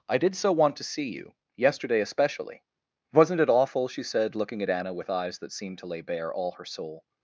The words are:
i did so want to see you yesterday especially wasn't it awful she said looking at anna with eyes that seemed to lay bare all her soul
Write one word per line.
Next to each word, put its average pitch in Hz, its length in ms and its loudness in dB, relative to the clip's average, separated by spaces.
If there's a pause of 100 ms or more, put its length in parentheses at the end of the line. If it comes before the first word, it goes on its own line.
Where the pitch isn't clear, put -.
i 131 80 0
did 180 180 2
so 202 160 2
want 151 260 4
to - 60 -10
see 143 260 -6
you - 260 -10 (220)
yesterday 120 440 2
especially - 600 -2 (500)
wasn't 160 280 6
it 127 100 4
awful 127 380 4
she - 140 -8
said 110 340 -2
looking 107 260 -4
at 92 80 0
anna 90 240 -2
with 87 160 -8
eyes 90 300 -2
that - 120 -10
seemed 92 280 -10
to 92 60 -12
lay 85 140 -6
bare 82 320 -4
all 90 200 -4
her - 120 -16
soul 80 400 -10 (200)